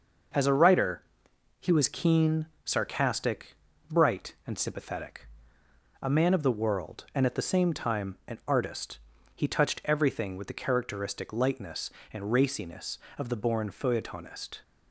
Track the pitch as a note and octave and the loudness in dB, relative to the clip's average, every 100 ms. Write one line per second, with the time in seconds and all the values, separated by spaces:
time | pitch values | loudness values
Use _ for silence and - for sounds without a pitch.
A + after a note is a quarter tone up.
0 | _ _ _ D3 C3+ C#3 E3+ E3 G2 F2 | _ _ _ 0 2 6 6 6 2 -2
1 | _ _ _ _ _ _ - D#3+ C3+ - | _ _ _ _ _ _ 2 4 2 0
2 | E3+ E3 D#3+ D#3+ D#3 _ - A#2+ G#2 - | 4 4 4 2 -4 _ -4 -2 -2 0
3 | C3+ A2+ B2 G#2+ - _ _ _ _ D#3 | 0 0 -4 -4 -10 _ _ _ _ 4
4 | C#3+ F#2+ - - - G#2+ - - - F2 | 4 2 -8 -14 -8 -6 -6 -6 -8 -8
5 | D#2 - - - - _ _ _ _ _ | -8 -16 -20 -20 -20 _ _ _ _ _
6 | C3+ D3 E3+ F#3 C#3 G#2+ A2 G2+ D#2+ - | 0 2 4 4 2 2 0 0 -4 -14
7 | - C3+ C3 - - F#3 F3+ - B2 G#2+ | -6 0 0 0 0 2 2 0 -2 -2
8 | G2 F#2 - A#2 - C3+ - - - - | -4 -10 -12 -12 0 0 0 -8 -12 -14
9 | - _ - - C#3+ - D3 - - D3+ | -20 _ -20 -6 -2 0 0 -2 -2 2
10 | D3 - G2+ F#2 G2 - - B2+ A#2+ G2+ | 0 0 -6 -6 -8 -8 -2 -2 -2 -6
11 | G2 - F#2+ A2 C3 - F2+ D#2+ - - | -6 -6 -6 -2 -2 -2 -8 -10 -12 -14
12 | - G#2+ G2+ B2 C#3 - F2 E2 - - | -12 -8 0 2 2 0 -10 -10 -12 -14
13 | - - B2 A#2 A#2 A2+ G#2+ - C3 A#2 | -16 -10 -4 -2 0 0 -2 -2 -2 -2
14 | G2+ F2 D#2+ - - - _ _ _ | -4 -12 -12 -14 -14 -16 _ _ _